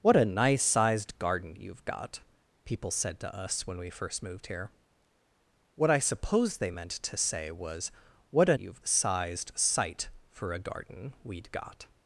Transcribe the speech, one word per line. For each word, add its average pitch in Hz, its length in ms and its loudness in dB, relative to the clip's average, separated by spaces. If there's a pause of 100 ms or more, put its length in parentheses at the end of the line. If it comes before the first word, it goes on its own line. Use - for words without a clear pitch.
'What 226 160 8
a 123 80 8
nice 117 380 4
sized 110 560 4
garden 87 400 -2
you've - 260 -14
got,' - 360 -8 (440)
people 113 240 -4
said - 300 -2
to - 160 -8
us 95 320 -6
when 92 100 -6
we 87 140 -8
first - 320 -6
moved 92 240 -10
here. 95 240 -8 (1040)
What 156 160 4
I 147 80 6
suppose 214 580 2
they 92 140 -2
meant 87 220 -10
to - 260 -8
say 80 340 -2
was 85 400 -8 (380)
what 170 180 6
a 156 100 6
you've 95 260 -10
sized 90 720 0
site - 560 0 (220)
for 90 200 -6
a 87 60 -4
garden - 560 -10 (100)
we'd 95 280 -10
got. - 340 -10 (200)